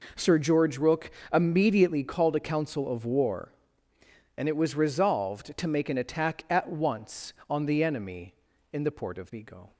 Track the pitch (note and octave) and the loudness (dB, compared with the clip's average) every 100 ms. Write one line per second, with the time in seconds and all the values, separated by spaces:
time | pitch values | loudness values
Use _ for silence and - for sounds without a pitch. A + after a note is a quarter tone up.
0 | - - - D#3+ D3 D#3+ D#3+ C3+ D#3 D#3+ | -18 -2 4 4 6 4 4 4 2 2
1 | - - - E3 E3+ F3 G#3+ G3+ F3+ D#3 | -2 -18 0 2 4 4 4 6 4 2
2 | C3 - D#3+ D3+ D#3 D#3 D3+ D3+ C3+ A#2+ | -4 0 2 2 -2 -4 -4 -4 -4 -4
3 | A#2 C3+ B2 F2+ - _ _ _ _ _ | -2 0 0 -2 -10 _ _ _ _ _
4 | _ _ _ - C#3+ D3+ D#3+ C#3 D#3 C3+ | _ _ _ -6 -4 0 -2 0 0 2
5 | G3+ C3 G2 G#2 - - E3+ D3 C#3+ C3 | 0 0 -4 -6 -12 -6 -2 -2 -2 -4
6 | B2 - D#3+ D#3+ - F3 - D#3 D#3 A2 | -4 -4 -4 -4 -2 -2 -2 -4 -2 -4
7 | G#2+ - - _ - D3 D3 D3 D#3+ C3+ | -12 -16 -16 _ -6 -2 0 0 0 -2
8 | G2 F2+ F#2+ _ _ _ _ D3 D3 D3 | -6 -10 -14 _ _ _ _ -4 -4 -4
9 | F#2+ F2+ F2+ A2+ G2+ F2+ F#2+ | -8 -8 -12 -14 -16 -20 -20